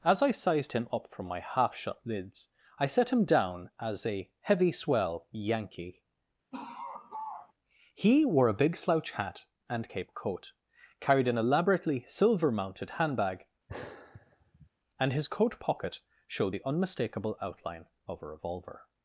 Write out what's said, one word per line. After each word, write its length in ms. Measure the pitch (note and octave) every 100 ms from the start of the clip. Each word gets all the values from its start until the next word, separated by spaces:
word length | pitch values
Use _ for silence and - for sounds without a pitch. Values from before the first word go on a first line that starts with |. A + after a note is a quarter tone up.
As 200 | D#3+ F#3+
I 80 | C#4
sized 420 | - F#3 D#3 B2+
him 140 | A#2 A#2+
up 160 | A2+ -
from 200 | - F2+
my 120 | F2
half 360 | - - A#2+
shut 240 | - - -
lids 440 | A#2+ G#2+ F#2+ - - _ _ -
I 80 | C#3
set 240 | - A#3+
him 120 | B3
down 460 | F3+ D3+ F#2 F2+ F2+ -
as 240 | A#2 G2+
a 280 | A#2 G2 - _
"heavy 320 | - F#3+ F3+
swell" 560 | - - B2 F2+ E2+ _
Yankee. 720 | A2+ G#2 A2 G#2 - F2 - _ _ _ _ _ - - - - - - A5 A5 - - _ _ _ _
He 280 | - G3 C#4
wore 260 | D4 D3+ A#2+
a 140 | G2+
big 140 | D3+ E3+
slouch 360 | - D#3+ -
hat 340 | - G2 - - _ _
and 220 | A#2+ A2
cape 260 | G2 F2+
coat, 380 | - A2 F2+ - _ _ _ - _
carried 300 | - C#3 B2
an 100 | A#2+
elaborately 640 | A#2 C#3+ F3+ F#3 D#3+ C3 -
silver 420 | - G#3 G#3 D#3
mounted 480 | G#2+ G2 - - -
handbag, 480 | D#3+ A#2 G2 F#2 - _ _ - - - - - _ _ _ _ - _ _ _
and 140 | C3+
his 160 | C3 -
coat 320 | - A3+ -
pocket 420 | - - F2+ - _ _ _
showed 280 | - G2+
the 100 | F#2+
unmistakable 720 | C3 D#3 F#3 - A#2 A2+ F#2 -
outline 460 | G2 E2+ E2+ E2 E2 _ -
of 160 | E2+
a 40 | D#2
revolver. 600 | D#2 E2+ F2+ - - - _